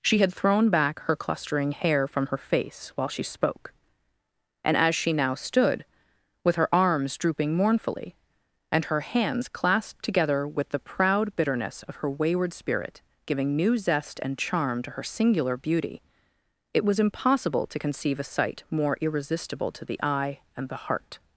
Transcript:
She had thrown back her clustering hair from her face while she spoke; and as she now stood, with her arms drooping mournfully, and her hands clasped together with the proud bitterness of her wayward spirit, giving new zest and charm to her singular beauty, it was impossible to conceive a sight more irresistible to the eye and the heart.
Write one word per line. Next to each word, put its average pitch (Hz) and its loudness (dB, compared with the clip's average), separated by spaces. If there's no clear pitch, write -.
She - 2
had 190 4
thrown 208 4
back 151 2
her 156 0
clustering 147 -2
hair 143 2
from 135 0
her 135 -2
face - -4
while 135 -2
she - -6
spoke; - -4
and 151 2
as 165 4
she - -2
now 135 0
stood, - 0
with 175 2
her 165 2
arms 165 2
drooping 156 0
mournfully, 208 0
and 160 2
her 151 -2
hands 233 -2
clasped - -2
together 147 2
with 151 -4
the 139 -2
proud 202 0
bitterness 131 -2
of - -12
her 143 -2
wayward 170 0
spirit, - -4
giving 143 0
new 220 2
zest 160 -2
and 135 -4
charm 127 -2
to - -10
her 131 -8
singular 156 2
beauty, - -2
it 143 2
was 202 2
impossible 214 0
to - -10
conceive 143 -2
a 143 -6
sight - -4
more 147 0
irresistible 151 -4
to - -12
the 117 -6
eye 139 -2
and 131 -8
the - -10
heart. - -4